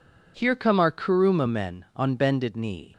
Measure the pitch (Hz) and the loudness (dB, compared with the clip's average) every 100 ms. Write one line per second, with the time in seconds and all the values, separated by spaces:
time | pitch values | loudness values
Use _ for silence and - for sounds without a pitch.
0 | _ _ _ - 247 247 226 196 165 - | _ _ _ -4 -2 0 2 4 2 0
1 | - 185 190 180 123 113 95 90 - - | -2 2 2 2 0 -2 -6 -10 -16 -4
2 | 135 123 139 135 123 104 113 87 - | -2 2 0 0 -2 -6 -8 -8 -12